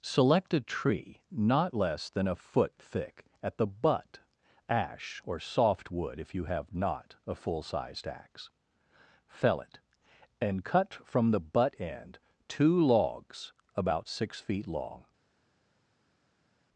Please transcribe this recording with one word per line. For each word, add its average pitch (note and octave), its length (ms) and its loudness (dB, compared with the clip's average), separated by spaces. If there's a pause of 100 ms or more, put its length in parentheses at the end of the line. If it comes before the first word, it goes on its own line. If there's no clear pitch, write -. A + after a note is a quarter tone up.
Select - 520 4
a D3 60 2
tree - 680 -4
not C#3 460 0
less F2 340 -2
than G2 180 -2
a F2+ 80 0
foot - 440 0
thick - 460 -8 (180)
at - 140 -6
the A2+ 100 0
butt A2 500 -2 (520)
(ash - 560 -2
or E2+ 160 -6
soft - 500 0
wood D#2+ 300 -4
if - 120 -12
you F2+ 120 -4
have E2 280 -4
not F2 440 -4 (100)
a - 80 -6
full E2 300 -6
sized B1+ 440 -8
axe). - 440 -14 (760)
Fell G2 320 2
it, - 200 -18 (600)
and G2 240 0
cut F#3+ 300 0
from A2+ 380 0
the G#2 100 2
butt A#2 400 0
end - 380 -10 (280)
two D#3+ 320 2
logs G2+ 760 2 (220)
about E2+ 320 0
six - 320 -6
feet G#2 280 -4
long. C#2 400 -8 (1700)